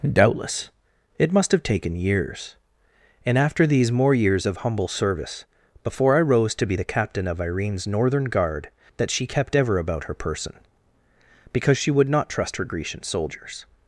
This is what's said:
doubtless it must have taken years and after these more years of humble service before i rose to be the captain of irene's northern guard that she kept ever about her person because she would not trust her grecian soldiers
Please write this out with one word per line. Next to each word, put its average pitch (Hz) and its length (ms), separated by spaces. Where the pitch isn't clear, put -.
doubtless - 600
it 156 120
must 190 200
have 180 100
taken 87 340
years 92 600
and 123 140
after 151 300
these 127 240
more 131 240
years 98 320
of 98 100
humble 104 300
service - 580
before 135 340
i 165 40
rose 120 340
to - 100
be 95 100
the 90 120
captain 101 420
of 87 140
irene's 95 440
northern 123 400
guard 85 440
that - 140
she 127 160
kept - 300
ever 117 200
about 82 280
her 80 100
person - 380
because 131 260
she - 140
would 139 180
not 147 200
trust - 280
her 92 80
grecian - 380
soldiers - 640